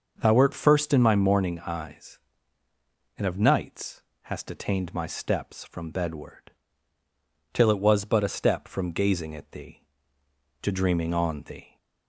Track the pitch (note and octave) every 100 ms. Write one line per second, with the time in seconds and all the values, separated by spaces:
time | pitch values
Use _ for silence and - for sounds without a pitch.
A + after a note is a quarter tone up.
0 | _ _ A2+ A2+ C3+ - - D3 - C3+
1 | A#2+ G#2 G2 G2 F2+ E2+ - E2+ D#2 D#2
2 | - - _ _ _ _ _ _ _ _
3 | _ - G2 F2+ A2+ C#3 C#2+ - - -
4 | _ _ - F#2+ - F2 - F#2+ F2 F#2+
5 | E2 - - F#2 - - - - E2 E2
6 | F2 D#2 D2 - - _ _ _ _ _
7 | _ _ _ _ _ - A2+ G#2 G2+ G#2
8 | G2 A2 G2+ - A#2 F2 - - F2+ E2
9 | G2+ F2+ D#2+ D2+ - D2+ C#2 - _ _
10 | _ _ _ _ _ _ - F#2 F#2+ F2
11 | E2 E2+ E2+ D2+ - - - _ _ _